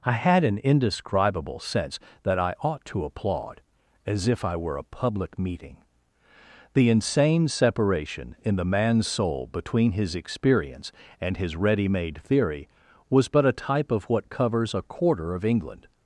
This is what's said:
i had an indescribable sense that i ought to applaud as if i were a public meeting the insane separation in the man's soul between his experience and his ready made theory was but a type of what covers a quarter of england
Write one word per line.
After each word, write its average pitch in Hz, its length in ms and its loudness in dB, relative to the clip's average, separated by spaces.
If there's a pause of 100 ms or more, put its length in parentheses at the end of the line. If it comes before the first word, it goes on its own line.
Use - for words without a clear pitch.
i 123 100 2
had 180 300 4
an 104 160 2
indescribable 98 1000 0
sense 78 400 -4 (240)
that 92 160 0
i 90 220 0
ought 147 240 -6
to 90 200 -6
applaud - 560 -6 (440)
as 101 220 -2
if 120 160 0
i 87 120 -4
were 85 220 -4
a 71 60 -8
public 104 540 -4
meeting 90 400 -8 (960)
the 123 160 6
insane 151 600 4
separation 95 920 0
in 104 120 0
the 90 100 -2
man's 107 420 2
soul 71 440 -4
between 113 400 0
his 90 240 -4
experience 85 760 -2 (280)
and 92 180 -4
his 85 180 -4
ready 101 320 2
made 85 360 -2
theory 90 460 0 (400)
was 131 180 4
but 147 180 2
a 131 60 6
type 139 400 -4
of 110 140 -2
what 113 240 -2
covers 117 440 -2
a 95 80 -2
quarter 90 540 -2
of 90 80 -6
england 110 440 -2 (180)